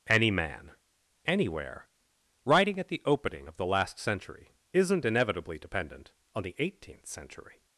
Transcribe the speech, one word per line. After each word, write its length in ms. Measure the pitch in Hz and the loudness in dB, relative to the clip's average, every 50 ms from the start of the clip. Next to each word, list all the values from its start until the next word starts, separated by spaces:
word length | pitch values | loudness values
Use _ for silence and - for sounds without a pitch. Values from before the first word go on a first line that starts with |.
| _ | _
Any 240 | - 113 110 113 110 | 4 4 6 6 6
man, 400 | 98 90 82 76 64 - - - - _ _ _ _ _ _ _ _ _ _ | 4 2 0 -2 -6 -12 -16 -20 -20 _ _ _ _ _ _ _ _ _ _
anywhere, 640 | 151 180 208 170 98 78 78 71 65 62 - - _ _ _ _ _ _ _ _ _ _ _ _ | 0 0 2 0 0 -2 -4 -6 -8 -10 -14 -18 _ _ _ _ _ _ _ _ _ _ _ _
writing 360 | 123 147 180 196 208 196 190 | 4 6 6 6 4 0 -4
at 80 | 185 | -6
the 140 | - 170 147 _ | -6 -8 -2 _
opening 460 | 139 147 139 - 92 90 71 69 | 2 2 2 2 -6 -8 -6 -14
of 100 | 71 78 | -14 -6
the 100 | - 92 | -4 0
last 320 | 90 98 95 95 - - - | 2 2 2 2 0 -4 -6
century 520 | - 113 104 92 - - - - - _ _ _ _ _ | -2 -2 -2 -2 -4 -12 -18 -18 -20 _ _ _ _ _
isn't 340 | - 180 190 170 196 175 127 | 2 2 2 4 2 2 2
inevitably 520 | 117 110 120 123 107 90 85 - - 82 76 | 2 2 4 2 2 0 -4 -4 -6 -10 -10
dependent 540 | - 87 - 98 85 71 - 67 - - _ _ _ _ _ | -10 -6 -4 -4 -4 -4 -10 -18 -20 -20 _ _ _ _ _
on 80 | 110 | -8
the 140 | 92 - - | -6 -6 -4
eighteenth 480 | - 147 190 - _ - - - - _ | -4 -6 -6 -6 _ -20 -20 -20 -18 _
century. 580 | - - - - - - - - - - _ _ _ _ | -14 -14 -14 -14 -16 -18 -18 -18 -20 -20 _ _ _ _